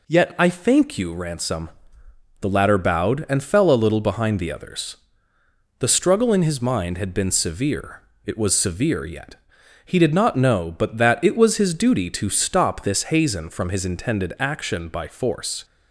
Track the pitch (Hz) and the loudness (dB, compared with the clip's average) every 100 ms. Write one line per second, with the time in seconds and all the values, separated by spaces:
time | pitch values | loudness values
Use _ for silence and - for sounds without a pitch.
0 | _ 160 - - 175 175 - 285 285 - | _ 2 2 2 0 2 2 4 4 -2
1 | 87 85 85 85 - 82 82 - - - | -6 -6 -8 -6 -4 -4 -6 -14 -20 -20
2 | - - _ _ 101 98 101 101 92 82 | -20 -20 _ _ -2 2 4 4 2 0
3 | 92 139 - 139 - 208 185 123 110 107 | 0 -2 -2 -4 2 2 4 4 4 2
4 | 107 95 110 101 82 67 - - - - | 0 -2 -2 -2 -4 -8 -12 -12 -12 -14
5 | _ _ _ _ _ _ _ _ 123 - | _ _ _ _ _ _ _ _ 0 0
6 | 175 196 240 196 156 143 120 123 87 87 | 2 2 4 2 2 0 -2 -2 -2 -4
7 | 98 92 95 - - 80 147 117 - - | -4 -2 0 0 -2 -2 -4 -4 -8 -20
8 | _ _ - 107 104 - 101 87 156 95 | _ _ -10 -2 0 0 -2 -2 -2 -2
9 | 73 76 - - _ _ _ _ - 180 | -6 -12 -16 -20 _ _ _ _ -2 4
10 | 160 165 226 131 131 104 82 82 110 113 | 4 4 2 2 2 2 -2 -2 -2 2
11 | 117 117 185 233 226 - 196 165 240 190 | 2 4 2 4 4 4 -2 2 2 2
12 | 87 - 101 - - 185 131 - 101 98 | -2 -4 -4 -2 0 0 0 -2 -4 -4
13 | - 160 151 95 80 - 90 98 90 87 | 0 0 0 -2 -8 -6 -4 -2 -4 -4
14 | - 104 90 - 139 151 - 95 85 85 | -4 -2 -4 -4 -6 -6 -6 -6 -6 -10
15 | 78 - 123 82 - - - _ _ | -10 -6 -4 -4 -8 -10 -14 _ _